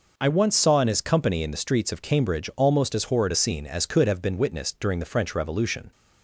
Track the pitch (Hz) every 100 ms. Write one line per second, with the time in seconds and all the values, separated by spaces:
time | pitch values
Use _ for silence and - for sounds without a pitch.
0 | _ _ 139 165 214 - 160 147 120 101
1 | - 160 123 85 78 73 - 127 104 -
2 | - 147 107 80 - - 139 147 131 110
3 | - 123 98 82 - 80 73 82 - 165
4 | 120 92 98 92 139 78 65 - 107 87
5 | 82 123 95 - 80 85 113 - - _
6 | _ _